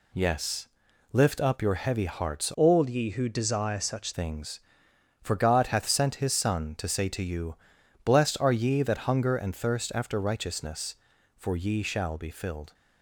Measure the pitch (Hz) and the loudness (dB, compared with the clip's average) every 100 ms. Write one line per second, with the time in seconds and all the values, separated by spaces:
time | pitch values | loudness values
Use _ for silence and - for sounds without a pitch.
0 | _ 92 90 80 - - - _ _ _ | _ 0 0 0 -4 -6 -10 _ _ _
1 | _ 113 143 - 135 131 107 92 135 113 | _ 4 4 4 0 2 0 0 0 0
2 | 90 - 82 76 - - 160 175 135 123 | -2 -2 -4 -2 -6 4 6 6 2 -2
3 | 113 120 123 117 110 110 107 104 - 104 | -4 -2 -2 -2 -2 0 -2 -2 -4 -6
4 | - - 82 78 76 - _ _ _ _ | -8 -4 -4 -6 -10 -14 _ _ _ _
5 | _ _ - 104 117 123 123 110 - - | _ _ -4 2 6 4 4 0 0 2
6 | 139 - 135 - 117 87 78 78 92 - | 0 0 -2 0 0 0 -4 -6 -4 -2
7 | 98 - 92 85 82 - _ _ _ _ | -2 -2 -4 -2 -4 -8 _ _ _ _
8 | - 135 147 - 139 117 120 139 123 104 | 4 4 4 2 2 4 2 2 0 0
9 | - 131 127 127 98 - 117 120 - 117 | 0 0 2 0 -4 -2 -2 -2 -4 -4
10 | 120 107 101 110 90 - 78 80 - - | -2 -2 -2 -2 -4 -6 -8 -8 -10 -12
11 | _ _ _ _ - 87 98 107 98 107 | _ _ _ _ -4 -2 0 -2 -2 -2
12 | 87 78 80 - 95 76 76 _ _ _ | -2 -4 -8 -8 -8 -8 -12 _ _ _